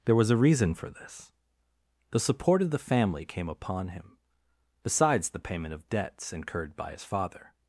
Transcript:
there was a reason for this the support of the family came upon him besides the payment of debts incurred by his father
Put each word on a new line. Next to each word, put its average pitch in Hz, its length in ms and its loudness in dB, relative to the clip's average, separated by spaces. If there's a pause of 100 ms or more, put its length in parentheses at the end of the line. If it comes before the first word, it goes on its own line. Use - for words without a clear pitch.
there 113 100 6
was 113 160 6
a 120 60 6
reason 120 360 4
for - 160 -8
this - 420 -18 (760)
the 117 100 0
support 175 440 2
of 175 80 0
the 139 80 -2
family 98 440 0
came 87 240 -6
upon 92 420 -6
him 87 280 -14 (640)
besides 131 480 0
the - 80 -10
payment 80 360 -6
of 78 160 -16
debts - 420 -6
incurred 80 420 -8
by - 180 -10
his - 120 -16
father - 480 -6 (160)